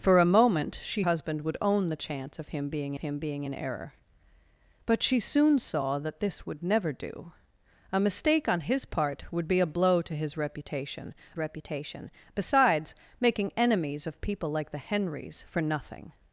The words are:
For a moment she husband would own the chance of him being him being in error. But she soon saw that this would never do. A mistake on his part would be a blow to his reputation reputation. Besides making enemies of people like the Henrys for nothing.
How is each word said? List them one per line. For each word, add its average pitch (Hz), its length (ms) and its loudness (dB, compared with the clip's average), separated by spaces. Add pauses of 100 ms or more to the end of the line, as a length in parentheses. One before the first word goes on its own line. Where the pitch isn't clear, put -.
For 185 160 6
a 175 80 8
moment 190 560 4
she - 240 -2
husband 165 420 0
would 156 180 -4
own 202 260 2
the 160 80 -2
chance 139 420 -8
of 156 120 -10
him 143 200 -4
being 143 300 -4
him 147 200 -4
being 143 260 -4
in 139 100 -6
error. 135 400 -8 (920)
But 226 160 2
she 254 200 2
soon 294 360 6
saw 143 420 0
that 156 200 -6
this - 260 -2
would 156 160 -6
never 180 300 2
do. - 400 -10 (640)
A 190 60 2
mistake 294 500 2
on 175 100 0
his 226 240 0
part 147 480 -4
would 165 160 -2
be 180 140 2
a 180 40 4
blow 175 360 2
to 165 140 -6
his 151 200 -4
reputation 147 800 -6 (220)
reputation. 151 760 -8 (240)
Besides 190 600 4 (260)
making 233 340 2
enemies 170 520 0
of 156 120 -8
people 196 300 -4
like 151 220 -4
the 147 80 -8
Henrys 160 680 -4
for - 140 -2
nothing. 156 520 -4 (200)